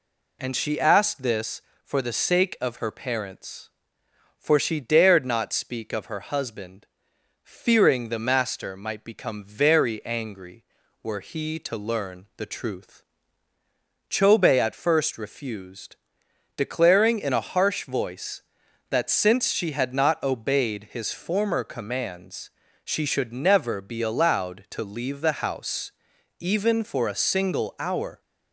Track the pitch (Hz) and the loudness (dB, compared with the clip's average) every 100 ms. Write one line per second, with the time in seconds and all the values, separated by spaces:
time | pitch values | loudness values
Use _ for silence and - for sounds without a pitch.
0 | _ _ _ _ 131 131 - 147 151 185 | _ _ _ _ -6 -4 -2 0 4 4
1 | 208 - 127 110 113 - _ _ _ 139 | 4 -2 0 0 -2 -10 _ _ _ -2
2 | 123 - - 180 185 - 127 - 113 - | -2 -2 0 2 2 -2 -6 -2 -6 -4
3 | 131 117 98 92 - - - _ _ _ | -4 -4 -4 -10 -16 -16 -20 _ _ _
4 | _ _ _ _ - 151 - 156 123 156 | _ _ _ _ 2 2 4 -2 4 6
5 | 190 175 127 117 101 - - 120 107 113 | 8 6 4 -2 -2 -6 -6 -8 -4 -6
6 | - 101 - 143 123 107 92 95 _ _ | -4 -8 -4 -4 -4 -8 -14 -16 _ _
7 | _ _ _ _ _ - - 233 175 127 | _ _ _ _ _ -6 2 6 6 4
8 | 117 110 117 131 127 - 101 95 107 110 | -2 -4 2 2 0 -4 -8 -8 -8 -10
9 | - 113 123 104 101 104 147 160 127 110 | -12 -10 -8 -8 -12 0 4 4 2 -2
10 | 113 117 110 95 90 104 _ _ _ _ | -6 -6 -6 -10 -14 -16 _ _ _ _
11 | 113 104 - 160 156 160 - 113 104 117 | -6 -6 -6 -6 -6 -6 -6 -6 -2 -4
12 | 95 90 98 - 107 - 113 92 - - | -4 -10 -18 -12 -10 -4 -6 -6 -12 -20
13 | _ _ _ _ _ _ _ _ _ _ | _ _ _ _ _ _ _ _ _ _
14 | _ - 196 214 175 131 113 - 175 160 | _ 2 6 8 6 6 2 -2 0 2
15 | 143 - 107 - 139 107 92 95 - - | 0 -6 -12 -10 -8 -8 -10 -16 -18 -20
16 | _ _ _ _ _ - 139 - 170 190 | _ _ _ _ _ -6 -4 4 6 6
17 | 226 226 143 123 - 185 196 - - 127 | 4 0 0 -2 0 0 0 -2 -4 -2
18 | 98 92 - - _ _ _ _ _ 127 | -2 -6 -12 -12 _ _ _ _ _ -2
19 | - - 208 247 - - 165 139 123 131 | 0 2 4 4 0 -2 -4 -2 -2 2
20 | 143 156 139 127 110 139 120 104 104 123 | 2 2 -2 0 2 2 0 -4 -6 -8
21 | 107 - - 185 208 151 117 - 107 127 | -6 -8 -2 0 0 -2 -4 -8 -6 -4
22 | 110 90 92 - - _ _ _ - - | -4 -8 -14 -16 -18 _ _ _ -8 -4
23 | 151 - 120 120 165 196 120 101 98 117 | 0 -2 -2 -2 4 4 2 -6 -6 -4
24 | 113 120 165 110 92 92 - - 104 110 | -2 2 2 2 -2 -8 -10 -8 -6 -4
25 | 123 139 156 147 104 85 - - - _ | -6 -2 -2 0 -4 -4 -6 -8 -10 _
26 | _ _ _ _ 180 208 214 226 214 135 | _ _ _ _ -2 0 2 0 -2 -2
27 | 113 101 - 190 190 139 104 - 160 175 | -2 -2 -2 0 0 0 -2 -4 -4 -4
28 | 95 - _ _ _ | -4 -8 _ _ _